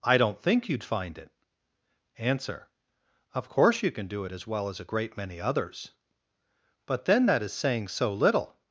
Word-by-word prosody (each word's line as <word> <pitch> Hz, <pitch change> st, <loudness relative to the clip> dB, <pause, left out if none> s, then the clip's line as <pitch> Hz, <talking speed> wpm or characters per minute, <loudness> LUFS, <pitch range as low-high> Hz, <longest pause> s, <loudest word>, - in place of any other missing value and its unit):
"I 125 Hz, +1 st, +7 dB
don't 110 Hz, -5 st, +2 dB
think 240 Hz, +5 st, +2 dB
you'd 140 Hz, -7 st, -2 dB
find 90 Hz, -7 st, -4 dB
it -, -, -16 dB, 0.9 s
answer. 130 Hz, +3 st, -3 dB, 0.6 s
Of -, -, -5 dB
course 235 Hz, 0 st, +5 dB
you 190 Hz, -, +2 dB
can 105 Hz, -3 st, -7 dB
do 100 Hz, 0 st, -6 dB
it 95 Hz, -, -8 dB
as 95 Hz, +3 st, -10 dB
well 105 Hz, -2 st, -3 dB
as 95 Hz, -, -7 dB
a -, -, -9 dB
great 110 Hz, 0 st, -4 dB
many 95 Hz, -4 st, -8 dB
others. -, -, -3 dB, 0.9 s
But 130 Hz, -1 st, -3 dB
then 235 Hz, +7 st, +6 dB
that 120 Hz, -, +4 dB
is 105 Hz, -, -6 dB
saying 120 Hz, -9 st, -1 dB
so 105 Hz, +4 st, -1 dB
little!" 100 Hz, -, +2 dB
110 Hz, 185 wpm, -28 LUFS, 100-135 Hz, 0.9 s, I